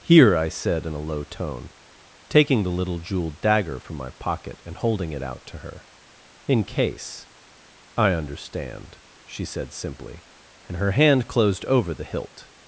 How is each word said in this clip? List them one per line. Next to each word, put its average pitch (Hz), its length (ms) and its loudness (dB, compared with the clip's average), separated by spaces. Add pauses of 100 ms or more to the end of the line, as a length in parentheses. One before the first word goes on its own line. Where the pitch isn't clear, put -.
"Here," 135 320 10
I 80 140 2
said 82 380 -2
in 78 80 -4
a 76 140 -6
low 76 140 -4
tone, 73 480 -8 (560)
taking 139 360 2
the 90 80 -2
little 87 280 -4
jeweled 82 400 -4
dagger 101 400 0
from 78 200 -12
my 64 140 -8
pocket - 540 -8
and 85 120 -12
holding 98 340 -2
it 69 100 -6
out 64 260 -10
to 80 120 -14
her, - 280 -14 (600)
"in 120 160 2
case" - 640 -6 (720)
"I 104 160 4
understand," 69 880 -8 (260)
she - 180 -10
said 76 300 -6
simply, 69 520 -10 (440)
and 90 80 -6
her 98 160 2
hand 139 340 6
closed 107 380 2
over 107 280 2
the 80 120 -6
hilt. - 420 -8 (220)